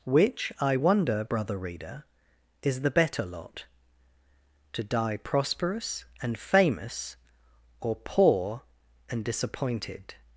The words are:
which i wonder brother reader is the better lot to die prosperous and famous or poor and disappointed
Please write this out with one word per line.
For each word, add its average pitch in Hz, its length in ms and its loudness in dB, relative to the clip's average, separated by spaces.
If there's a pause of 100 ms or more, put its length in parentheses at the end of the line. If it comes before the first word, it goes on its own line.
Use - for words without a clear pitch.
which 160 540 4
i 139 180 2
wonder 135 480 2
brother 110 360 -2
reader 87 480 -8 (560)
is 131 200 0
the 139 80 2
better 156 360 0
lot 87 400 -12 (1080)
to 113 100 -4
die 113 320 -2
prosperous - 880 -4 (180)
and 120 160 -4
famous 123 800 2 (640)
or 113 160 -2
poor 113 680 2 (480)
and 117 140 -4
disappointed - 920 -4 (220)